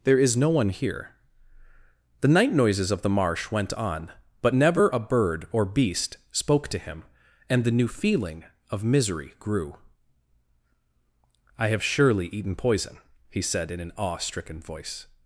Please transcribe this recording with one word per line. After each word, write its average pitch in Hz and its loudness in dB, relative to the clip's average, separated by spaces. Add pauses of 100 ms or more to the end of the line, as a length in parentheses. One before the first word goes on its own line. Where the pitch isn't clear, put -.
"There 135 4
is 127 4
no 139 4
one 143 2
here." - -6 (1080)
The 135 4
night 190 4
noises 104 2
of 95 -2
the 101 0
marsh 95 0
went 104 -2
on, 85 -6 (300)
but 123 2
never 170 4
a 123 0
bird 101 0
or 110 2
beast 101 -2 (120)
spoke - -2
to - -6
him, 80 -12 (460)
and 127 2
the 117 2
new 120 2
feeling 107 -2 (240)
of 104 -6
misery 104 0
grew. 98 -4 (1800)
"I 113 0
have 107 0
surely 107 2
eaten 95 -6
poison," - -2 (320)
he 98 -4
said 85 -4
in 87 -8
an 85 -10
awe 92 -4
stricken - -10
voice. - -14 (180)